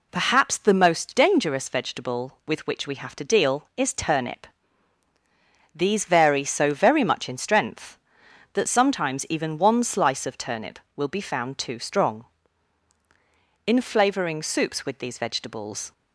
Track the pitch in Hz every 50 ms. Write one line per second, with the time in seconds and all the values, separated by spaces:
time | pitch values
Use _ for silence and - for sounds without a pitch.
0 | _ _ - 180 - - 226 262 277 - - - _ 214 196 190 185 170 165 -
1 | - - - - 269 370 415 302 - 165 135 135 - - - 131 120 - - -
2 | 123 127 123 120 123 135 _ _ _ - 156 - - - - - - 143 139 -
3 | - 127 - - 147 - 220 214 160 135 135 147 - _ _ - 269 269 - -
4 | - - 156 135 123 - - _ - - _ _ _ _ _ _ _ _ _ _
5 | _ _ _ _ _ _ _ _ _ _ _ _ _ _ _ 151 175 196 220 208
6 | - - 180 170 160 151 143 139 143 - - - 151 147 147 139 196 226 302 320
7 | 247 170 - - - - 131 127 - - 214 214 143 104 - - - - - _
8 | _ _ _ _ _ - - - _ _ _ 202 - - - 233 254 285 262 -
9 | 160 135 131 139 - - 160 151 160 160 156 151 180 214 233 240 240 - - 202
10 | 165 139 131 - - 135 - - - - 120 113 104 - - - _ _ _ -
11 | 143 139 - 202 196 - 151 131 120 127 139 - - - 120 117 - - - 202
12 | 175 127 107 110 123 _ _ _ _ _ _ _ _ _ _ _ _ _ _ _
13 | _ _ _ _ _ _ _ _ _ _ _ _ _ - 226 254 240 - - 220
14 | 202 196 196 196 180 170 160 156 160 - - 302 226 - - - - 143 131 _
15 | - 123 - - 120 113 - - - 120 - 113 104 107 101 - - - _ _
16 | _ _